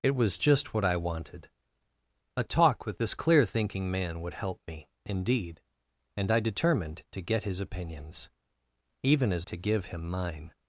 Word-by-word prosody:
It 135 Hz, +1 st, +3 dB
was 110 Hz, -8 st, +3 dB
just 145 Hz, -1 st, +4 dB
what 110 Hz, -2 st, 0 dB
I 90 Hz, -2 st, +3 dB
wanted. 85 Hz, -2 st, -6 dB, 0.9 s
A -, -, +1 dB
talk -, -, +4 dB
with -, -, -5 dB
this -, -, +1 dB
clear 160 Hz, -5 st, +5 dB
thinking 95 Hz, -3 st, -2 dB
man 90 Hz, -3 st, -3 dB
would 85 Hz, 0 st, -6 dB
help 95 Hz, -2 st, -5 dB
me, 80 Hz, -2 st, -11 dB, 0.2 s
indeed, 95 Hz, -4 st, -2 dB, 0.6 s
and 100 Hz, +1 st, 0 dB
I 115 Hz, -, +5 dB
determined 110 Hz, -, 0 dB
to 95 Hz, -, -7 dB
get 110 Hz, +5 st, 0 dB
his 95 Hz, -3 st, -3 dB
opinions, 85 Hz, -5 st, -8 dB, 0.7 s
even 135 Hz, -5 st, +4 dB
as 85 Hz, -1 st, -1 dB
to 90 Hz, -, -5 dB
give 105 Hz, +2 st, -1 dB
him 85 Hz, -1 st, -8 dB
mine. 85 Hz, -3 st, -5 dB
95 Hz, 170 wpm, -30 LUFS, 85-110 Hz, 0.9 s, clear